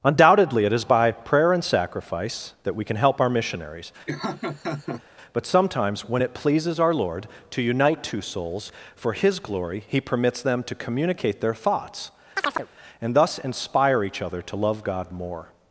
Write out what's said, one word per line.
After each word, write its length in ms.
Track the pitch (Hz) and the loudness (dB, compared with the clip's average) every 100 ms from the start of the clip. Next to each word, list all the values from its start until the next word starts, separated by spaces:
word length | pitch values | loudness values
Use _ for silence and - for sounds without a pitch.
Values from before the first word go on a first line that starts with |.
Undoubtedly, 600 | 135 135 160 202 170 120 | 2 8 8 8 4 4
it 80 | 101 | 2
is 100 | 117 | 2
by 280 | 107 120 117 | 4 4 4
prayer 420 | - - 147 165 | 0 2 4 4
and 100 | 180 | 2
sacrifice 880 | - 101 87 98 - 82 107 - - _ | 2 0 0 -6 -6 -6 -6 -8 -14 _
that 120 | - | -6
we 80 | 95 | -6
can 120 | 107 | -4
help 260 | 107 135 131 | 2 2 4
our 80 | 127 | 0
missionaries, 640 | 123 113 90 76 82 - - - - 202 - 180 147 170 147 - 120 - - - | 0 -2 -8 -10 -14 -16 -14 -10 -6 -6 -6 -8 -8 -8 -8 -8 -12 -14 -20 -6
but 140 | 117 | -6
sometimes, 640 | - 185 190 131 101 101 - | 2 2 4 0 -2 -2 -2
when 120 | 123 | 0
it 140 | 123 | 0
pleases 460 | - 147 156 165 160 | 0 0 2 0 0
Our 140 | 165 | 0
Lord 340 | 156 92 82 - - - | 2 -2 -4 -12 -20 -10
to 100 | - | -4
unite 400 | 120 123 143 156 | -2 4 2 2
two 180 | - 110 | -4 -8
souls 520 | - 98 85 92 - - - - | -6 -8 -6 -8 -10 -18 -20 -4
for 160 | 120 | -4
His 260 | 107 196 180 | 2 0 0
Glory, 460 | - 98 87 101 - | -6 -6 -4 -8 -2
He 140 | 135 | -4
permits 420 | - 123 123 - | 0 2 2 0
them 220 | 135 123 | -2 -2
to 100 | 123 | -4
communicate 680 | - - 123 165 180 117 - | -10 -6 -2 -2 0 -2 0
their 140 | 113 | -2
thoughts, 560 | 110 202 185 143 - - _ _ - 294 - - - - - | 0 0 0 -4 -14 -16 _ _ -6 -4 -6 -10 -18 -20 -6
and 140 | 117 | 2
thus 240 | 123 170 - | 4 4 0
inspire 640 | 135 120 - 135 139 127 | -8 -8 -2 2 4 2
each 180 | 98 - | 0 -4
other 220 | 90 87 | -6 -6
to 120 | - | -8
love 280 | 101 104 107 | -2 -2 0
God 280 | 104 92 90 | -4 -6 -6
more. 380 | 90 90 85 82 _ _ | -8 -8 -10 -14 _ _